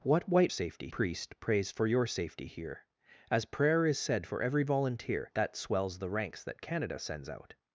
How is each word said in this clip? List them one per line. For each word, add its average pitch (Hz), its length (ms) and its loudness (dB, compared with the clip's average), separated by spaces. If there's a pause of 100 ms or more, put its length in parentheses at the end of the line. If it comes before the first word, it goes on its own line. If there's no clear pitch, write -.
What 151 240 4
white 180 240 6
safety - 400 -4
priest - 480 -2
prays 104 320 2
for - 160 0
your 117 220 4
safety - 380 -4
here, 78 400 -10 (440)
As 113 140 2
prayer 160 420 2
is 147 140 2
said 107 260 -2
for - 160 -4
every 139 220 2
volunteer 127 720 0
That 107 200 0
swells 95 440 -2
the 95 100 -4
ranks 101 340 -4
that - 200 -10
Canada 127 360 -4
sends 76 300 -8
out? 58 240 -12 (220)